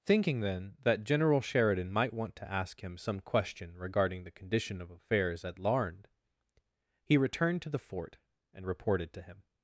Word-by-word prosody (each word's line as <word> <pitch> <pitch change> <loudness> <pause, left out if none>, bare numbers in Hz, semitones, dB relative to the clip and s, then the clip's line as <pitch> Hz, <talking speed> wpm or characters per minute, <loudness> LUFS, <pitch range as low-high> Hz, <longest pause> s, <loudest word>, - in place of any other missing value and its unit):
Thinking 195 - +4
then 95 -1 -4
that 115 -4 +3
General 150 +3 +5
Sheridan 105 -8 +2
might 110 +3 +2
want 115 -1 -5
to 100 -2 -12
ask 95 +5 -4
him 90 -2 -9
some 100 +2 -4
question 90 -2 -2
regarding 90 0 0
the 85 - -15
condition 100 +1 -3
of 90 0 -13
affairs 90 0 0
at 90 0 -8
Larned, 100 -2 0 1.0
he 150 - +6
returned 165 +6 +2
to 155 - -8
the 145 - -1
fort 90 -7 -10 0.4
and 95 -1 -14
reported 95 -2 -1
to 95 - -12
him. 90 +3 -19
100 Hz, 175 wpm, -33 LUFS, 90-120 Hz, 1.0 s, he